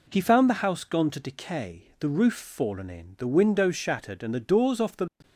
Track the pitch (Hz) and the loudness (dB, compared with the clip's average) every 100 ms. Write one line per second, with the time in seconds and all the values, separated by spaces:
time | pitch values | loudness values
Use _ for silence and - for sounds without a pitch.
0 | _ 196 180 233 262 220 202 170 - 165 | _ -2 4 6 6 2 -2 -4 -2 0
1 | 156 143 135 139 - 165 98 85 _ _ | 0 -2 -12 -12 -8 -8 -8 -12 _ _
2 | 151 147 240 - - - 113 98 95 87 | -2 2 2 2 -14 -4 -4 -4 -10 -12
3 | 87 95 123 151 214 202 190 - - 127 | -16 -8 0 2 4 2 0 0 -4 -6
4 | - 95 113 123 113 202 254 233 220 - | -6 -8 -4 -6 2 2 2 0 -4 -4
5 | 180 _ _ | -8 _ _